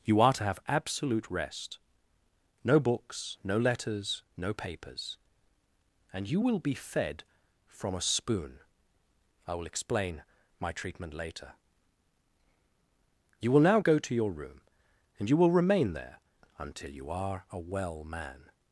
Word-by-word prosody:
You 110 -1 +5
are 130 +4 +9
to 110 - -4
have 100 -2 -2
absolute 140 -6 0
rest - - -6 0.8
no 155 - +7
books, 120 -5 -2
no 95 +2 0
letters, 115 -4 0 0.2
no 90 +5 -3
papers. 90 -6 -9 1.0
And 95 +2 -6
you 170 +8 +2
will 225 -3 +2
be 145 -3 -1
fed - - -4 0.4
from - - -6
a - - -6
spoon. - - 0 0.9
I 85 - -4
will 85 -1 -6
explain 90 -3 -3 0.4
my - - -3
treatment 85 -4 -9
later. 80 +1 -10 1.9
You 115 +2 +1
will 145 +1 +10
now 200 +7 +8
go 160 -7 +6
to 125 - -4
your 110 -4 +1
room, 75 -4 -13 0.6
and 100 - -3
you 145 - +7
will 175 -1 +8
remain 180 - +5
there - - -11 0.4
until - - -10
you 70 +3 -12
are 95 +1 -5
a 90 - -8
well 85 -3 -6
man." 80 -4 -11
105 Hz, 140 wpm, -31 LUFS, 85-140 Hz, 1.9 s, will